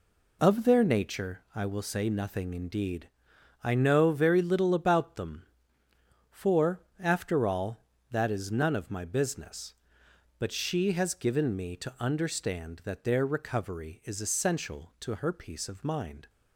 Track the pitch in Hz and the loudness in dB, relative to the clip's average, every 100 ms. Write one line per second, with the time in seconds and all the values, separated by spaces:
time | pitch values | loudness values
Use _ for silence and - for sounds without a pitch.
0 | _ _ _ _ 175 214 247 247 208 110 | _ _ _ _ 4 4 4 6 6 4
1 | 90 - 92 92 _ 110 101 101 - 104 | 2 -6 -8 -10 _ -6 -4 -4 -4 -2
2 | 110 101 98 98 90 87 90 104 98 85 | 0 -2 -2 -4 -4 -6 -4 -2 -2 -4
3 | - _ _ _ _ _ 120 123 135 147 | -10 _ _ _ _ _ 0 2 6 6
4 | 160 147 160 180 175 185 185 175 180 170 | 4 4 4 4 2 2 2 2 4 2
5 | - - 85 80 - _ _ _ _ _ | 2 -8 -8 -10 -18 _ _ _ _ _
6 | _ _ _ - 196 175 160 180 _ _ | _ _ _ -4 2 4 2 0 _ _
7 | 180 175 - 160 110 92 98 113 _ _ | -2 -2 0 2 2 0 -2 -6 _ _
8 | _ 113 113 101 95 110 156 131 - 95 | _ 0 0 -2 -2 0 0 -2 -4 -8
9 | 85 117 135 - 76 - - _ _ _ | -4 -2 -2 -4 -12 -14 -16 _ _ _
10 | _ _ _ _ 113 - - 175 190 175 | _ _ _ _ -6 -4 -2 0 0 0
11 | 180 - 120 131 147 95 90 90 127 - | -2 0 0 0 0 -2 -6 -8 -10 -4
12 | 120 151 165 - - 90 80 82 - 92 | -2 0 -2 -2 -4 -4 -8 -10 -8 -4
13 | 120 123 135 147 - 123 98 85 80 82 | 0 2 2 -2 -2 -4 -2 -8 -10 -12
14 | - 101 107 - 185 170 - 73 80 _ | -10 -6 -2 0 0 0 -4 -10 -14 _
15 | - 107 151 175 - 80 - 98 143 147 | -8 -4 -4 -6 -12 -10 -10 -8 -6 -6
16 | 85 71 - _ _ | -8 -12 -20 _ _